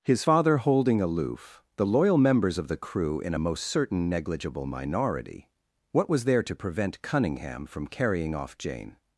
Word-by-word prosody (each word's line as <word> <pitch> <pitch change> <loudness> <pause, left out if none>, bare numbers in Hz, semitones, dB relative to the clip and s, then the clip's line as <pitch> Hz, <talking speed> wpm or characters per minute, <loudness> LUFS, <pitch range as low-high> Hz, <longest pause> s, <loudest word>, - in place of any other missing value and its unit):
His 130 -6 +3
father 160 +3 +5
holding 130 -3 +4
aloof, 85 -9 -4 0.2
the 100 - +2
loyal 165 - +5
members 125 -10 +4
of - - -4
the - - -3
crew 75 0 -4
in 85 - -4
a 80 - -1
most 80 0 -2
certain 85 -1 0
negligible 80 -4 -4
minority, 70 +1 -4 0.4
what - - +2
was 140 -6 +2
there 125 -3 +4
to - - -7
prevent - - -5
Cunningham 70 +4 -2
from 75 -1 -8
carrying 85 - -1
off 70 -3 -8
Jane? - - -9
90 Hz, 170 wpm, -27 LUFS, -, 0.4 s, father